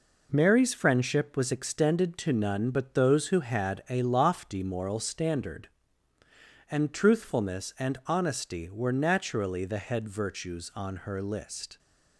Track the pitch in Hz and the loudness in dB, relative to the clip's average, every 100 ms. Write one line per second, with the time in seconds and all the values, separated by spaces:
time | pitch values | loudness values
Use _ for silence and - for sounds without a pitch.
0 | _ _ _ 139 175 233 247 - 160 123 | _ _ _ 4 6 6 4 2 4 4
1 | 127 147 147 - 127 127 - - 151 170 | 2 0 0 -2 -2 -2 -6 0 2 2
2 | 180 170 - 120 104 101 120 131 131 143 | 0 -2 -2 0 0 0 0 -2 -2 2
3 | 131 151 151 190 123 117 95 98 - 127 | 6 4 4 -2 0 -2 -2 -4 -4 -2
4 | 123 123 156 175 - 98 95 90 95 110 | 0 4 2 2 -6 -6 -4 -4 -4 -4
5 | - - 160 147 95 - - _ _ _ | -6 -4 -2 -2 -6 -12 -16 _ _ _
6 | _ _ _ _ - - _ 151 147 - | _ _ _ _ -20 -20 _ -2 -2 4
7 | 202 226 - 135 101 92 - - 131 135 | 6 6 2 -2 -2 -4 -8 -6 -4 -4
8 | - 175 180 127 - 87 85 104 123 131 | -2 0 0 -2 -8 -8 -8 -4 0 2
9 | 156 190 - 117 98 90 92 104 - 117 | 2 0 0 -4 -2 -4 -4 -4 -4 -4
10 | 107 98 101 - 90 85 - - 98 92 | -4 -4 -4 -4 -8 -8 -10 -8 -8 -8
11 | - 98 101 104 - - - - _ _ | -6 -6 -4 -6 -8 -12 -14 -16 _ _
12 | _ | _